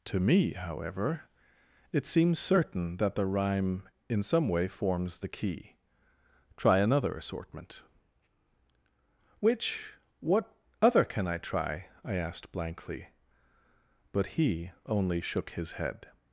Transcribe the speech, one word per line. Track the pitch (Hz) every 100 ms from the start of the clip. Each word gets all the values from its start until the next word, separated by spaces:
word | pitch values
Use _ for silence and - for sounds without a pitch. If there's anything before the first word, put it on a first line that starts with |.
"To | - 95
me, | 95 190 113
however, | 92 90 76 82 92 113 160 - _ _ _ _ _ _
it | 156
seems | - 165 170 165
certain | - 180 - 92 87 90
that | 104
the | -
rhyme | 95 98 98 98 95 92 - _ _
in | 107
some | 101 165 135
way | 85 92
forms | - 98 90 90 -
the | 95
key. | - 101 82 - _ _ _ _ _ _ _ _ -
Try | 120 95
another | 104 139 98 87
assortment." | - - - 76 87 - - _ _ _ _ _ _ _ _ _ _ _ _ _ _ _
"Which? | 214 240 - - - - _ _
What | 156 202 - _ _ _
other | 240 -
can | 117 113 92
I | 85
try?" | - 87 78 78 - -
I | 147
asked | 95 82 - -
blankly, | 90 82 82 - 78 - _ _ _ _ _ _ _ _ _ _
but | 101 95 -
he | 151 82 85 - -
only | 104 92 87
shook | - 98 -
his | - 80
head. | - 76 - - _ _